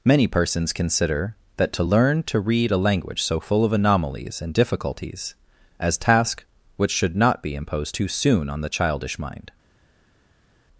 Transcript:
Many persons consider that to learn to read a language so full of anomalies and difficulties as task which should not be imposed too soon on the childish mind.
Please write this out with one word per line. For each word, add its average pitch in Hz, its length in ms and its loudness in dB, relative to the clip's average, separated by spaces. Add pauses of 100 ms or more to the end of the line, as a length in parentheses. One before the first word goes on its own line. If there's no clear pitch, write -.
Many 135 220 6
persons 85 480 0
consider 85 640 -2 (220)
that - 160 0
to 92 100 0
learn 123 420 2
to - 160 -2
read 117 300 0
a 98 80 2
language 95 420 0
so 82 200 -2
full 107 240 2
of 107 80 2
anomalies 101 720 0
and 82 120 -6
difficulties - 800 -2 (460)
as - 180 0
task 117 460 2 (320)
which 101 160 0
should 87 240 -2
not 117 260 2
be 73 140 -6
imposed 73 400 -6
too 101 120 -2
soon 90 440 0
on 73 100 -6
the 76 80 -4
childish 73 500 -4
mind. - 340 -12 (1300)